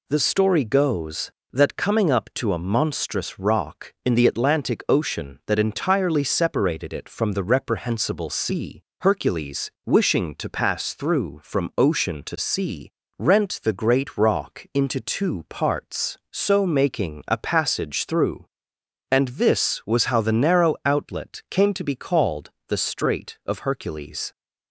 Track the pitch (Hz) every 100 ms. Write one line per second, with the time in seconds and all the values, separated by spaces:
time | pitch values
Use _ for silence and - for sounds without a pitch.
0 | _ 143 - - 190 175 110 135 143 95
1 | 78 78 - _ _ 120 143 - 190 214
2 | 180 131 - - 110 85 90 113 151 -
3 | - 104 - - 98 110 78 - - _
4 | 127 120 117 - 131 156 - 123 - 143
5 | 156 - 69 67 - 104 107 - - 196
6 | 185 156 139 - 165 131 95 80 80 76
7 | - - 104 98 90 127 - 104 123 117
8 | - 85 80 - - 185 87 - _ _
9 | 190 202 123 85 73 69 - _ - 175
10 | - 135 85 73 98 - 107 90 - -
11 | 139 131 85 76 - 101 87 - 139 143
12 | - 78 - - - - 180 87 - _
13 | _ - 123 208 202 - 113 101 110 127
14 | 139 - 110 87 69 - - 139 139 131
15 | - - 196 95 - - 156 85 _ -
16 | - - _ - - 202 190 139 139 -
17 | 87 76 - 110 - 165 147 - 78 -
18 | - 165 123 71 - _ _ _ _ _
19 | _ 135 131 135 233 110 - - - 117
20 | - 120 107 110 147 180 165 - 139 147
21 | - 85 - - _ - 208 190 143 135
22 | - 170 107 76 - _ _ 101 - -
23 | 139 87 - - - 104 139 135 92 78
24 | 71 - - _ _ _ _